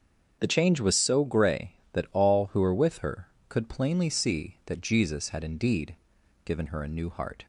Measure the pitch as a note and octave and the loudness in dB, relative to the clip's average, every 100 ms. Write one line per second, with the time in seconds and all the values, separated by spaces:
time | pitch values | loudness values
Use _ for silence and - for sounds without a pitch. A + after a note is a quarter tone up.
0 | _ _ _ _ - - F3+ D#3 G2 - | _ _ _ _ 0 4 4 4 2 2
1 | - C3 C#3+ A2+ G2+ D2 - _ _ - | 2 2 2 4 4 2 -6 _ _ -6
2 | - F#2+ G2+ G2+ G2 G#2 F#2 F#2 D#3+ - | -2 2 4 4 2 0 0 2 0 -2
3 | D#2 D#2+ - _ _ B2 A2+ - C3+ F3 | -8 -8 -16 _ _ -4 -4 -4 -2 0
4 | E3+ - B2+ D#2+ F2 - - F2 - A2+ | 0 0 -2 -2 -6 -16 -10 -8 0 2
5 | F2+ D2 - D#2+ D#2+ D#2+ B2 F#2+ C#2+ - | 2 -2 -6 -6 -6 -2 0 0 -4 -12
6 | _ _ _ _ - E2 D2+ D2+ D2 D#2+ | _ _ _ _ -6 -4 -4 -6 -6 -4
7 | E2+ - G#1+ - | -6 -6 -8 -8